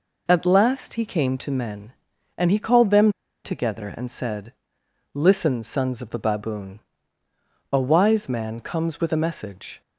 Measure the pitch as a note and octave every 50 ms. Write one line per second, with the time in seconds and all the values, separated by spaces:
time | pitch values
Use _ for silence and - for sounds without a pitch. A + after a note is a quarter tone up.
0 | _ _ _ _ _ - F3+ E3+ - F3+ F3+ G3 G#3+ B3 C4+ - - - - A3+
1 | A3+ - - E3+ C#3 B2+ C3 C3 - D3 C#3 C3 A#2+ A2 G#2 G#2 G2+ A#2 _ _
2 | _ _ _ _ _ _ _ - F3+ E3+ G3 G#3+ - - A#3+ A#3+ A#3 G3 G#3 G#3
3 | G#3+ G#3+ G3 _ _ _ _ _ _ - - - B2 A2+ G2+ G#2+ G#2 G2+ - -
4 | B2 A#2+ - - C3 A#2 G#2+ G#2 G2+ A2+ _ _ _ _ _ _ _ _ _ _
5 | _ _ _ C#3+ D3+ F3+ G3+ - - D3+ C3 A#2 A2+ - - C#3+ C3 C3 B2+ A2+
6 | B2+ A2 - A2+ - A2 G#2+ G#2 G#2+ A2+ G#2+ G#2 G2 F#2+ G2 G#2 _ _ _ _
7 | _ _ _ _ _ _ _ _ _ _ _ _ _ _ - C3+ C3 B2+ D#3 F3
8 | G3 G#3+ A3 G#3 - - B2 A#2 A2 A2 A2+ A#2 - - - E3 E3 E3 D#3 -
9 | E3+ D#3 E3 D#3 D#3 E3+ D#3+ - - G2+ G2 F#2+ - - - - _ _ _